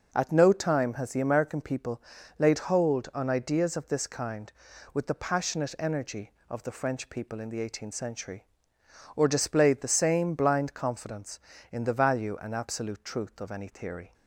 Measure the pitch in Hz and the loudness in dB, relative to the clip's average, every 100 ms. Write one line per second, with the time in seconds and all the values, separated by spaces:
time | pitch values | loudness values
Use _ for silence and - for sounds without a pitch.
0 | _ - 131 160 180 196 - 147 123 120 | _ -2 2 8 8 6 2 2 2 -2
1 | 127 131 135 147 151 151 - 131 - 117 | -4 0 4 4 2 -4 -4 -4 -4 -8
2 | - - - - 156 151 - 185 165 135 | -12 -20 -20 2 4 4 2 2 4 2
3 | - 139 131 127 127 151 170 165 - 143 | -2 -6 -2 -2 0 0 0 -2 -4 -4
4 | - - 117 110 107 _ - - - 143 | -4 -6 -6 -8 -12 _ -20 -20 -6 -6
5 | 135 147 - 180 - 160 143 - 156 151 | -4 -6 -2 -2 -2 -4 -4 -4 -2 -2
6 | 123 110 104 _ _ 120 - - 131 131 | -4 -10 -12 _ _ -8 -8 -6 -4 -4
7 | - 127 113 110 110 113 113 - 107 - | -6 -8 -8 -8 -6 -6 -6 -6 -10 -8
8 | 123 113 - 95 _ _ _ _ _ - | -8 -8 -12 -14 _ _ _ _ _ -20
9 | - - 151 143 - 156 147 135 127 - | -14 2 4 4 2 6 6 6 0 2
10 | 160 165 175 156 139 143 139 - 127 123 | 4 2 0 2 2 2 -2 -4 -6 -4
11 | 113 107 101 - - - - 120 120 120 | -10 -12 -12 -18 -18 -20 -10 -4 -2 4
12 | 135 127 107 101 110 113 117 - 110 101 | 4 2 -2 -6 -6 -6 -6 -6 -6 -6
13 | - 123 104 - 101 101 98 - 95 87 | -6 -6 -6 -10 -10 -8 -10 -10 -8 -8
14 | 87 _ | -12 _